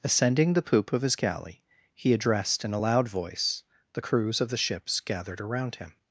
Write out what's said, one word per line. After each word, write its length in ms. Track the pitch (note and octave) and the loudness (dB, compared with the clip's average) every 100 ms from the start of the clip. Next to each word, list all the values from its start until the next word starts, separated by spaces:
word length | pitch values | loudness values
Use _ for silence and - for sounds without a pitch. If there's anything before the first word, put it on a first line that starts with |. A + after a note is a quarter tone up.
Ascending 500 | - - B2 C3 E3 | 0 2 4 4 4
the 80 | F3 | 2
poop 320 | - A2 - | 4 2 2
of 80 | B2+ | -2
his 140 | C3+ | 0
galley, 480 | - G#2 E2+ F2 - _ _ _ | 0 -2 -2 -10 -16 _ _ _
he 200 | - B2+ | -2 2
addressed 520 | A2+ A#2 G#2+ G2 - | 4 4 2 0 -2
in 80 | A2 | -2
a 60 | G#2 | 0
loud 320 | A2 A#2+ A#2+ | 2 2 2
voice 540 | F#2+ F2 F2 - - _ _ _ | -2 -6 -4 -4 -4 _ _ _
the 80 | - | -10
crews 420 | - A#2+ A2 A2+ | 0 0 2 -2
of 100 | A#2 | -2
the 60 | A#2+ | -2
ships 440 | - F2+ - - | -2 -4 -4 -6
gathered 400 | - F#2+ F#2 F2+ | -4 -6 -6 -8
around 360 | G2+ B2 B2+ - | -4 -4 -4 -8
him. 200 | E2+ _ _ | -14 _ _